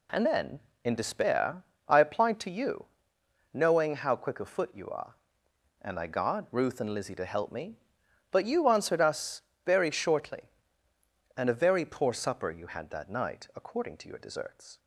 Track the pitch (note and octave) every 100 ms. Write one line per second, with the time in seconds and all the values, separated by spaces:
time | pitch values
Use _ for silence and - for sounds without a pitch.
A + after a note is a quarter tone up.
0 | _ - B3+ D4 C#2 G2 _ _ A#2+ A2+
1 | - - G#3+ - - F3+ _ _ - D3
2 | D3 - A3+ A3 G3 F3+ C4+ - - _
3 | _ _ _ _ _ B2+ E3 E3 D#3 C#3+
4 | C#3+ A#2+ - A#2+ G2+ - F3+ G2+ - -
5 | - _ _ _ _ _ _ _ - F2+
6 | E2+ F#2 G2+ G#3 E3+ A#2+ B2+ - G#2+ G#2
7 | G2 F#2 F2+ G#2 - A#2 F3+ - _ _
8 | _ _ _ F#3+ G3+ E4 C#4+ A3 - E3+
9 | D#3 D3 - - _ _ - F#3 E3 -
10 | - D3+ - - - _ _ _ _ _
11 | _ _ _ - B2 A#2 E3+ F#3+ D#3 -
12 | C3+ A2+ - B2 F2+ E2+ E2+ E2+ D#2 D#2
13 | E2 A2+ F#2+ - - - - A#3+ - D#2
14 | - - - - - _ - -